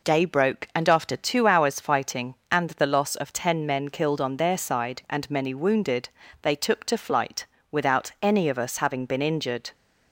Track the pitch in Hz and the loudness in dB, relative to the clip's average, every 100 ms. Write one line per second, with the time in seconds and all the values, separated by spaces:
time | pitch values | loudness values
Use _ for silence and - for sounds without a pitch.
0 | - 156 175 143 135 - - 165 165 165 | 2 2 2 2 2 0 -8 -2 4 4
1 | - 127 - 247 220 175 147 - - 139 | 2 -6 -2 2 4 4 2 0 0 0
2 | 131 127 123 - _ 175 165 - 147 143 | 0 -6 -8 -12 _ -2 -2 -2 2 2
3 | 143 - - - 175 165 151 139 143 - | 0 -6 -8 -2 0 0 0 -2 -4 -2
4 | 156 143 135 135 170 185 - 127 120 127 | 0 0 -2 0 0 0 -2 -2 -2 -8
5 | - 147 139 143 135 131 180 220 185 123 | -6 -6 -2 -4 -2 -2 0 2 0 -2
6 | - _ - - 151 147 - 175 - 156 | -6 _ -20 -4 -2 -2 -2 -2 -2 -4
7 | - 127 110 - - _ _ 147 139 131 | 0 0 0 -8 -14 _ _ -2 2 0
8 | - - 202 208 160 127 120 - 147 131 | -2 -2 2 4 2 0 -4 -2 -2 -2
9 | 127 131 151 160 135 120 - _ _ _ | -4 -2 0 -2 -4 -6 -8 _ _ _
10 | _ | _